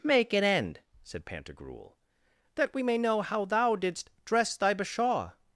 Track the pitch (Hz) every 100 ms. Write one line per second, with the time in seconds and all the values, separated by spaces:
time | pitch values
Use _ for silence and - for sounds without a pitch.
0 | 302 269 226 202 202 190 95 71 _ -
1 | - 87 - 85 - 69 69 62 - _
2 | _ _ _ _ _ - 285 269 247 233
3 | 233 220 - 220 196 220 240 208 185 170
4 | - _ - 233 220 - 196 202 190 -
5 | 247 196 90 - _